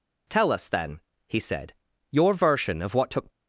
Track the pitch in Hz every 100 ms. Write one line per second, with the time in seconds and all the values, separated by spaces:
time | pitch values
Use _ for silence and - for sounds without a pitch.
0 | _ _ _ 214 208 98 - 95 80 76
1 | _ _ _ 110 - 78 76 _ _ _
2 | _ 139 180 190 170 143 - 82 95 123
3 | 127 143 - _